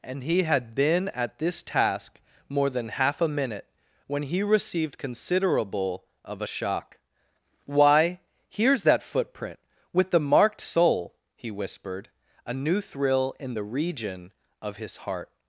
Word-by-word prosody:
And 130 Hz, +1 st, -9 dB
he 170 Hz, +6 st, +2 dB
had 130 Hz, -8 st, 0 dB
been 165 Hz, +9 st, +2 dB
at 120 Hz, -, -5 dB
this 170 Hz, +2 st, +2 dB
task -, -, -1 dB, 0.3 s
more 140 Hz, 0 st, +1 dB
than 125 Hz, -4 st, -4 dB
half 140 Hz, +6 st, 0 dB
a 165 Hz, -, +4 dB
minute 135 Hz, -8 st, -4 dB, 0.4 s
when 145 Hz, +1 st, -3 dB
he 175 Hz, +7 st, -2 dB
received 175 Hz, -7 st, +2 dB
considerable 115 Hz, -, 0 dB, 0.2 s
of -, -, -10 dB
a -, -, -3 dB
shock. -, -, -4 dB, 0.7 s
"Why, 150 Hz, +5 st, +5 dB, 0.3 s
here's 245 Hz, +2 st, +2 dB
that -, -, +5 dB
footprint -, -, -5 dB, 0.3 s
with 185 Hz, +1 st, +2 dB
the 170 Hz, -, +4 dB
marked 155 Hz, +9 st, +4 dB
sole!" 170 Hz, -, +3 dB, 0.2 s
he 115 Hz, -, -9 dB
whispered, 100 Hz, -2 st, -7 dB, 0.4 s
a 120 Hz, -, -5 dB
new 155 Hz, +9 st, 0 dB
thrill 135 Hz, -7 st, -1 dB
in 130 Hz, -3 st, -7 dB
the 110 Hz, -2 st, -4 dB
region 105 Hz, -, -5 dB, 0.3 s
of 105 Hz, -1 st, -7 dB
his 110 Hz, -4 st, -3 dB
heart. -, -, -7 dB
140 Hz, 145 wpm, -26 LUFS, 115-170 Hz, 0.7 s, Why